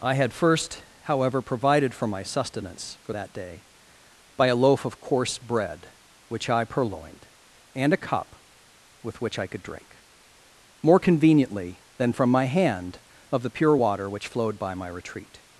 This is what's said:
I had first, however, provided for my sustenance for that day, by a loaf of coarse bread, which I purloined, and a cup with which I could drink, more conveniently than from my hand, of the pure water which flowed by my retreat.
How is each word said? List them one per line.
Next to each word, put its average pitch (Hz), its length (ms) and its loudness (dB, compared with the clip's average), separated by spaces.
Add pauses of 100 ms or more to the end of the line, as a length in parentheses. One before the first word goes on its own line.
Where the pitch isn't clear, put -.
I 131 140 -2
had 131 180 0
first, - 480 0 (220)
however, 131 400 0
provided 135 500 0
for - 140 -4
my 98 160 -6
sustenance - 800 -8
for 113 100 -10
that 101 220 -10
day, 90 320 -14 (720)
by 131 100 6
a 123 80 4
loaf 131 300 4
of - 160 -6
coarse - 380 -2
bread, 104 500 -4 (400)
which 113 200 -6
I 117 140 2
purloined, 95 640 -6 (480)
and 139 180 0
a 190 40 2
cup - 400 -6 (640)
with 113 180 -10
which 113 180 -4
I 98 80 -4
could 95 160 -12
drink, - 340 -16 (840)
more 175 180 8
conveniently 139 840 4 (140)
than 120 160 0
from 123 180 2
my 127 140 4
hand, 123 560 -2 (320)
of 123 100 -2
the 120 80 -6
pure 151 260 2
water 101 360 0
which 101 180 -8
flowed 110 300 -4
by 95 160 -6
my 92 140 -8
retreat. 90 520 -14 (200)